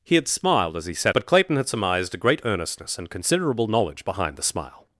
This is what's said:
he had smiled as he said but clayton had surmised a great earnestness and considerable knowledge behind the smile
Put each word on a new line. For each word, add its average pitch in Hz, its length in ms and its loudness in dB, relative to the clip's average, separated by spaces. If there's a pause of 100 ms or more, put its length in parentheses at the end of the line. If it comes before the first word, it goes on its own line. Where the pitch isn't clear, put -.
he - 120 2
had 160 120 4
smiled 98 500 0
as 82 80 -6
he 87 80 -6
said - 220 0
but - 120 0
clayton 180 300 4
had 135 120 0
surmised 92 460 0
a 90 100 -10
great 139 200 2
earnestness 92 540 -4
and 90 120 -12
considerable 120 580 0
knowledge 107 360 0
behind 90 320 -2
the - 60 -10
smile - 460 -6 (120)